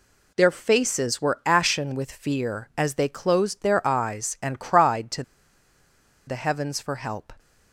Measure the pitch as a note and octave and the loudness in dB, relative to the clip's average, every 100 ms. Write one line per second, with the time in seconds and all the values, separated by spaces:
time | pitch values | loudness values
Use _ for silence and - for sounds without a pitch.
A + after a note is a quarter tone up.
0 | _ _ _ - F3+ - - A3+ B3 - | _ _ _ 4 4 4 2 2 2 -2
1 | B2+ - D3 - D3+ E3+ E3 - C#3+ C3 | -4 -2 -2 -2 2 4 4 -2 -4 -4
2 | C3+ - D3 C#3 A#2+ G#2 A2+ - D3+ C#3 | -6 -6 -4 -2 -2 -4 -8 -2 -2 0
3 | C#3+ - F#3 F3+ G3+ - G3+ G3+ C#3 B2+ | -2 -2 2 2 2 -2 0 2 2 0
4 | A2+ G#2+ A2 - C3+ C3 - F3 D#3 A2+ | -2 -6 -8 -6 -8 -8 4 6 6 2
5 | A2+ - B2+ _ _ _ _ _ _ _ | -6 -10 -12 _ _ _ _ _ _ _
6 | _ _ - B2 D#3 D3 C#3+ C#3+ - C3 | _ _ -12 -4 -2 -2 -4 -6 -6 -6
7 | A#2 G#2+ - - _ _ _ | -6 -8 -10 -20 _ _ _